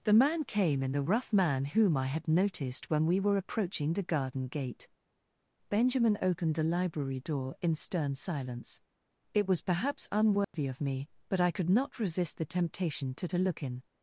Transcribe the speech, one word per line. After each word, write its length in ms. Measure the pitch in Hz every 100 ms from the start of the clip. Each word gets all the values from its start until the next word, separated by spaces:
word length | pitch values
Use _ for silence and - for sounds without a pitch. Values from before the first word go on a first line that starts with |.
The 100 | -
man 320 | 214 277 330
came 360 | - 208 180 139
in 120 | 135
the 140 | 143 139
rough 240 | 226 -
man 320 | 196 170 135
whom 320 | 143 220 208
I 120 | 143 131
had 200 | 151 156
noticed 640 | 165 196 - 131 - -
when 160 | 151
we 140 | 160 185
were 180 | 202 202
approaching 560 | - - 190 - 147
the 80 | 175
garden 460 | 175 156 131 131 127
gate. 420 | 147 127 - - _ _ _ _ _ _ _ _
Benjamin 480 | 208 247 262 233 208
opened 320 | 185 175 165
the 80 | 156
library 560 | 156 175 185 156 135 131
door 360 | 131 143 131 -
in 140 | 170
stern 400 | 156 - 180 143
silence. 680 | 139 - 151 127 120 - - _ _ _ _ _
It 100 | 208
was 160 | 185 180
perhaps 480 | - 170 254 - -
unworthy 540 | 208 220 202 202 -
of 160 | 139 127
me, 260 | 139 135 139 - _
but 100 | 180
I 120 | 175
could 180 | - 165
not 300 | 208 277 -
resist 400 | 202 185 175 -
the 80 | 160
temptation 680 | 180 175 - 175 - 131
to 140 | 127
to 140 | 165 180
look 220 | 185 -
in. 220 | 135 127 _ _